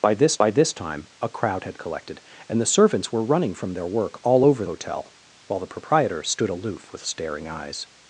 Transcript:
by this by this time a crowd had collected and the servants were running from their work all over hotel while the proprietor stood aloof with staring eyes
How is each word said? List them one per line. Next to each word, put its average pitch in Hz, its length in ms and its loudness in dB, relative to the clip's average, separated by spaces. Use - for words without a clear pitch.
by 107 140 4
this 143 220 4
by 107 140 4
this 147 200 4
time 78 380 -8
a 113 80 -4
crowd 95 340 -2
had 92 140 -10
collected - 420 -10
and 113 140 0
the 110 60 0
servants 202 440 4
were 113 140 0
running 120 300 2
from 95 180 -6
their 87 140 -6
work 98 360 -4
all 127 220 6
over 131 260 6
hotel - 460 -8
while 95 140 -4
the 90 60 -8
proprietor 101 560 0
stood - 280 -2
aloof 90 420 -8
with - 100 -16
staring 78 460 -8
eyes 76 380 -10